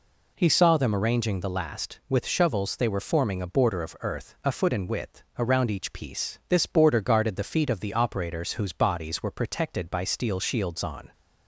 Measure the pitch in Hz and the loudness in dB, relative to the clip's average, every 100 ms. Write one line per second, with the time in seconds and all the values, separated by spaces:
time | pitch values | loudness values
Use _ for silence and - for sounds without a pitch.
0 | _ _ _ _ 170 - 170 160 127 101 | _ _ _ _ 2 6 6 6 4 2
1 | 110 120 113 98 92 92 80 76 - - | 2 2 0 -2 -2 -4 -6 -8 -12 -12
2 | _ 131 - - 170 113 98 - 117 98 | _ 0 0 2 2 2 -2 -2 0 0
3 | - 160 117 92 90 139 123 95 82 - | 0 0 0 -2 -2 2 2 2 -6 -6
4 | 107 73 - _ 143 - 185 117 90 104 | -6 -6 -10 _ -4 0 0 0 -2 -4
5 | - - _ - 120 131 120 101 - - | -6 -14 _ -4 0 2 2 -2 -6 -10
6 | 67 - - - _ 175 - 170 156 120 | -10 -8 -8 -10 _ 0 2 4 6 4
7 | 98 110 107 98 98 160 147 101 104 113 | 2 2 2 -2 -2 0 0 -2 -2 0
8 | 120 101 85 82 85 - 101 - 110 87 | 0 -2 -4 -4 -6 -4 -4 2 0 0
9 | 80 - 107 - - - 165 - 85 90 | -4 -4 -6 -4 -6 -2 -4 -4 -4 -4
10 | 92 - 117 92 - 123 92 82 85 71 | -4 -2 -2 -2 -2 -2 -2 -4 -6 -8
11 | - _ _ _ | -14 _ _ _